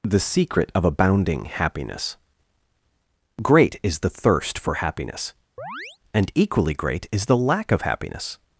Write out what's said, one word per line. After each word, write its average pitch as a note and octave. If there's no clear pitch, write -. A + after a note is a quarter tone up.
The G2+
secret -
of F2
abounding F2
happiness -
Great C#3
is E2+
the F#2+
thirst -
for D#2
happiness, -
and G2
equally F2+
great C#2+
is G2+
the B2+
lack D3+
of G2+
happiness. -